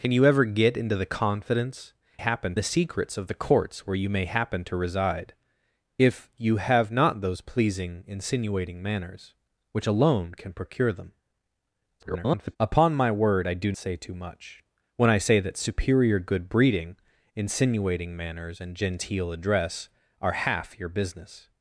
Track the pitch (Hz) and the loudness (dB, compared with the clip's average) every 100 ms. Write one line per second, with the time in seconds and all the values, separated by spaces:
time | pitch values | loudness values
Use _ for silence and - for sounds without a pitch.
0 | 123 123 139 139 117 104 113 120 110 101 | 2 6 6 6 4 4 4 2 -2 -2
1 | 95 - 107 104 - 120 123 - - _ | -2 0 0 0 0 -2 -2 -8 -20 _
2 | _ - 117 117 92 90 95 165 175 - | _ -6 -4 -2 -2 -2 0 0 0 -4
3 | - - 92 - - 135 - - - 95 | -6 -6 -8 -8 4 4 4 -8 -4 -2
4 | 95 98 90 113 117 92 87 90 90 92 | 0 -2 0 -2 -2 -4 -4 -2 -2 0
5 | 95 87 - _ _ _ _ _ _ - | -2 -2 -8 _ _ _ _ _ _ 2
6 | 131 - - _ 113 110 95 120 107 117 | 2 2 -18 _ 0 0 2 2 2 2
7 | 156 107 95 90 - 123 110 95 90 87 | 0 0 -4 -4 -4 0 0 0 -8 -10
8 | 98 98 - 131 107 98 90 87 98 104 | -12 -10 -4 -2 -2 -2 -4 -8 -6 -6
9 | 90 95 - _ _ _ _ 110 113 107 | -6 -14 -20 _ _ _ _ -4 0 2
10 | 160 117 85 85 101 - 92 - 123 90 | 4 2 -2 -10 -14 -12 -12 -2 -2 -2
11 | 90 _ _ _ _ _ _ _ _ _ | -12 _ _ _ _ _ _ _ _ _
12 | - 90 107 - - - 110 - 165 143 | -8 -4 -2 -2 -4 -4 0 4 4 2
13 | 123 104 107 95 90 90 104 95 95 87 | 0 2 2 2 0 -2 -2 -4 -6 -8
14 | - 90 90 - - - _ _ _ - | -10 -12 -12 -14 -20 -20 _ _ _ 2
15 | 117 104 - 107 95 - - - - 131 | 4 4 4 4 2 -6 -4 -2 2 4
16 | 120 101 90 95 90 110 135 98 82 - | 4 2 0 -4 0 4 4 2 -4 -14
17 | _ _ _ - 101 - 131 113 95 87 | _ _ _ -6 -6 0 2 2 0 -2
18 | 87 85 85 82 85 85 90 87 98 90 | -4 -8 -8 -8 -12 -10 -12 -4 -2 -2
19 | - 98 87 82 95 101 82 - - _ | -4 -2 -2 -4 0 0 0 -6 -14 _
20 | _ _ 92 - - 95 85 - 95 92 | _ _ -4 -2 -4 -4 -8 -10 -6 -4
21 | 95 - - - _ _ | -4 -6 -20 -20 _ _